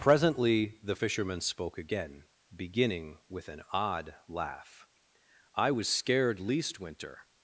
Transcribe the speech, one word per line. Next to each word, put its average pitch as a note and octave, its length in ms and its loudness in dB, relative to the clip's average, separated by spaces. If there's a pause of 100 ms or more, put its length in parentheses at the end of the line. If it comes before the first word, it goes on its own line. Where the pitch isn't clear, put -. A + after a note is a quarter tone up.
Presently B2 800 4
the G2+ 140 -2
fisherman F#2+ 480 -2
spoke - 360 -6
again, D#2+ 500 -8 (280)
beginning F2+ 640 -2 (100)
with F2+ 200 -10
an D2+ 240 -14
odd F2+ 420 -2 (140)
laugh: E2 580 -8 (680)
"I A#2 160 2
was A#2 180 0
scared B2 540 2
least B2 400 -2
winter! D#2 460 -12 (160)